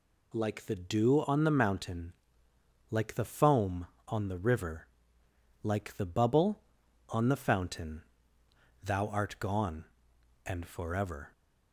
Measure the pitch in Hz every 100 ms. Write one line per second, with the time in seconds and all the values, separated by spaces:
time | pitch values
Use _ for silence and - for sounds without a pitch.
0 | _ _ _ 117 110 - - 101 90 107
1 | 117 147 143 143 156 147 107 95 - 87
2 | 85 - _ _ _ _ _ _ _ 110
3 | 107 - 110 - 147 135 98 90 87 _
4 | - 110 101 92 104 123 87 80 - _
5 | _ _ _ _ _ _ 107 104 - -
6 | 92 113 120 147 190 208 _ _ _ _
7 | _ 113 120 139 - 101 90 - 80 78
8 | _ _ _ _ _ _ _ _ - 98
9 | 104 104 101 - 98 104 101 78 - _
10 | _ _ _ _ - 87 85 - 82 90
11 | 98 73 - _ _ _ _